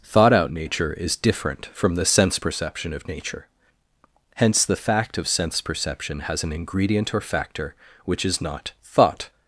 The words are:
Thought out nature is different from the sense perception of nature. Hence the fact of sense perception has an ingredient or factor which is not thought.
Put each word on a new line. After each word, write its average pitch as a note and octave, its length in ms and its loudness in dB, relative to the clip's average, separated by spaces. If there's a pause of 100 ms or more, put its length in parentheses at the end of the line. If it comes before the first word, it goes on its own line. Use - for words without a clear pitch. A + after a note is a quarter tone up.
Thought A2+ 300 6
out E2 180 4
nature D#2+ 420 -4
is - 220 -4
different - 580 -2
from F2+ 220 0
the F2 100 0
sense - 340 4
perception - 560 -6
of C#2+ 140 -10
nature. - 400 -10 (880)
Hence A2 300 2
the F#2+ 120 0
fact A2 400 -2
of D#2+ 100 -6
sense - 340 -2
perception - 600 -6
has D#2+ 220 -6
an E2 100 -4
ingredient G2 600 -2
or G#2+ 80 -2
factor - 540 -6 (300)
which F2+ 200 -2
is F#2 160 0
not D2 300 -8 (120)
thought. - 460 2 (180)